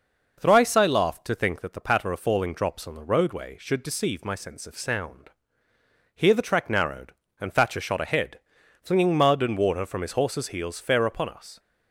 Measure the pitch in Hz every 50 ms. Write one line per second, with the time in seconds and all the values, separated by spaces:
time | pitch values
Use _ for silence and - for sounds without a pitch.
0 | _ _ _ _ _ _ _ _ - 156 202 233 240 - - 226 208 175 135 107
1 | 90 82 - - _ - 117 - 110 98 82 - - 92 - - _ - 117 110
2 | - 95 87 - - 117 107 101 92 87 82 - 101 87 - - - 87 78 78
3 | 76 80 107 147 185 165 - 76 64 64 67 - - - 135 131 - 151 - -
4 | - 170 104 - - 104 98 - - - - - - - - - - - 120 104
5 | 87 73 64 - - - _ _ _ _ _ _ _ _ _ _ _ _ _ _
6 | _ _ _ _ - 185 220 226 - - 202 175 - - 110 98 87 73 67 64
7 | 64 - _ _ _ _ _ _ 101 95 - - 123 - - 101 - - 98 85
8 | 80 - - 151 90 - - - _ _ _ _ _ _ _ _ _ - 180 185
9 | 180 180 165 151 143 139 143 131 127 120 110 95 101 98 85 87 95 - - 98
10 | 85 82 - 123 143 135 - 147 - - - 90 85 87 87 - - - 131 120
11 | 117 110 - - 160 92 - - - - - - _ _ _ _ _ _